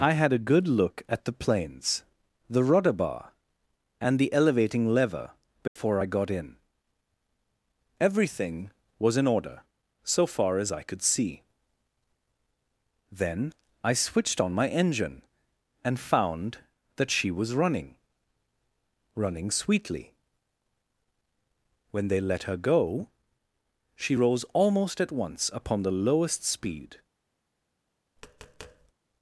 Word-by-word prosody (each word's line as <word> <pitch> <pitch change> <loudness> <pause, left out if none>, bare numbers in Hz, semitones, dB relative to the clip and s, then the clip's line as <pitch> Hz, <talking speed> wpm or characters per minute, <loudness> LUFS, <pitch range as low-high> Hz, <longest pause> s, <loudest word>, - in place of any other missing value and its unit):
"I 145 +3 +6
had 155 -3 +4
a 115 -3 +1
good 165 +8 +5
look 105 - +1
at - - -4
the - - -3
planes, 65 -4 -1 0.5
the 125 +2 +3
rudder 175 +6 +5
bar, - - -5 0.7
and 125 +2 +2
the 135 0 +2
elevating 120 -6 +4
lever 120 +1 +1 0.3
before 105 -3 -2
I 95 - 0
got 100 +1 -2
in. 90 -5 -6 1.4
Everything 165 - 0 0.3
was 115 +3 +3
in 135 0 +3
order 120 - -1 0.4
so 175 - +4
far 95 - 0
as 100 0 -1
I 75 -7 -7
could - - -11
see. - - +2 1.7
Then 115 - -3 0.3
I 120 - +2
switched 225 - +2
on 90 - 0
my 125 +8 +2
engine 160 - 0 0.6
and 125 0 -1
found 95 0 -1 0.4
that - - -1
she 95 - +2
was 110 +6 -3
running 140 - 0 1.2
running 100 -2 -3
sweetly. 200 - -1 1.8
When 100 -1 -3
they 95 -1 +1
let 95 -1 -2
her 95 -1 -4
go 90 - +1 0.9
she 140 - -1
rose 125 -1 +3
almost 195 -1 +2
at 180 - -1
once 140 - -2
upon 105 - -3
the 95 -1 -1
lowest 150 - +1
speed. 80 - -4
115 Hz, 115 wpm, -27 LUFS, 95-150 Hz, 1.8 s, I